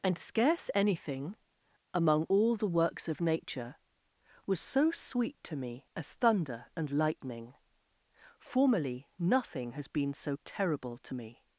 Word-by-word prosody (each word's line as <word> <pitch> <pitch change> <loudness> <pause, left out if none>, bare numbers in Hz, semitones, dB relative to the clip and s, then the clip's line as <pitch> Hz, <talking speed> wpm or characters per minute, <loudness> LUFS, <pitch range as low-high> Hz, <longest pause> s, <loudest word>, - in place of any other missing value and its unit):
And 185 -3 +2
scarce 280 - +2
anything, 175 -5 0 0.6
among 160 -3 +4
all 210 +7 +4
the 215 -1 0
works 170 -2 +1
of 160 +1 -3
nature, 155 -7 -1 0.7
was 195 -3 +2
so 280 - +3
sweet 255 -4 -2
to 160 - -6
me 125 -1 -7
as 160 - -6
thunder 165 - +2
and 155 -3 -2
lightning; 135 -5 -2 0.8
formerly 170 - +1
nothing 170 - +1
has 145 +2 -7
been 140 -2 -1
so 140 0 -2
terrible 140 -11 -2
to 130 - -9
me. 120 -2 -9
160 Hz, 135 wpm, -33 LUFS, 135-200 Hz, 0.8 s, among